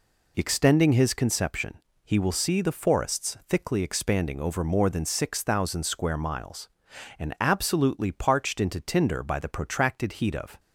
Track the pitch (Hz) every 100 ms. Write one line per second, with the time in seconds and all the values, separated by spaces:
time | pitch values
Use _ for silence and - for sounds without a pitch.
0 | _ _ _ - - - 139 151 160 123
1 | 131 - 123 - 90 - - - _ _
2 | _ 104 92 - - 185 175 - - 117
3 | - - - - _ 180 - 110 90 -
4 | - 98 80 67 80 90 80 95 98 85
5 | 80 - 147 - - 104 90 85 82 -
6 | 82 78 78 67 50 - - _ _ -
7 | - - 78 - 139 190 - 170 135 -
8 | 104 - - 135 - - 95 87 - 180
9 | 135 69 67 71 73 - 80 - 131 -
10 | 113 - 110 76 - - _